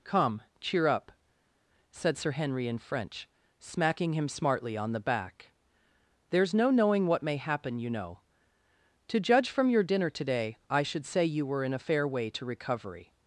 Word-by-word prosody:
"Come, 125 - +2 0.2
cheer - - +2
up!" - - +1 0.8
said 165 -5 -1
Sir 155 - -2
Henry 135 -4 -2
in 115 0 -3
French, - - -7 0.3
smacking 160 0 0
him 155 -2 0
smartly 130 -4 -1
on 110 +1 -3
the 115 - -2
back. 105 -4 -4 0.8
"There's 185 +3 +3
no 235 +4 +5
knowing 210 -6 +5
what 170 -2 +2
may 150 -2 -1
happen, 140 -3 -3
you 120 0 -5
know. 90 -6 -7 0.9
To 230 - +2
judge 245 +7 +5
from 265 -1 +3
your 225 -4 +5
dinner 190 -2 +1
today, 125 -7 -3
I 140 - +3
should 145 0 -4
say 170 +6 +2
you 150 -2 -1
were 135 0 -2
in 130 0 -1
a 130 - -8
fair 150 -3 +1
way 125 -5 -3
to 125 - -7
recovery." 115 -6 -7
145 Hz, 175 wpm, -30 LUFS, 120-170 Hz, 0.9 s, no